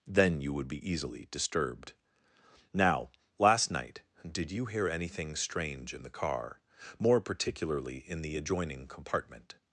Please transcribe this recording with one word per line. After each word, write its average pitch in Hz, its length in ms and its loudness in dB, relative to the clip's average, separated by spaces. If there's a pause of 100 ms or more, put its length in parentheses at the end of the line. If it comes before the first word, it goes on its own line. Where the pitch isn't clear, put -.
"Then 95 340 6
you 71 120 -2
would 71 140 -2
be 73 220 -6
easily 69 400 -4
disturbed. 69 640 -4 (800)
Now, 85 380 4 (260)
last 107 320 6
night, 62 340 -6 (260)
did 80 220 -4
you 113 160 -4
hear 104 220 0
anything 82 460 -4
strange 69 580 -4
in 65 100 -12
the 64 140 -14
car, 64 440 -4 (380)
more 117 220 6
particularly 69 880 -4
in 80 120 -4
the 76 160 -4
adjoining 76 500 -2
compartment?" - 720 -8 (160)